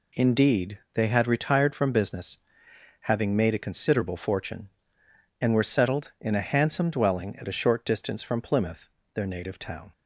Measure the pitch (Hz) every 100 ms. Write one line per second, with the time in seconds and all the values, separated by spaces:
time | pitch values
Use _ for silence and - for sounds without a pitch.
0 | _ - 127 123 139 107 90 101 _ -
1 | 110 120 117 117 - 139 143 - 139 117
2 | 98 92 - - _ _ - - - _
3 | - 107 104 104 110 107 - 90 - 135
4 | 90 90 - 98 - 95 101 _ _ _
5 | _ _ _ _ 117 110 104 - 123 139
6 | - _ 110 104 98 143 156 - 170 143
7 | 107 90 95 - - - 123 117 - 113
8 | - 110 - 117 - 139 87 85 - _
9 | _ - 98 90 90 92 - 80 64 _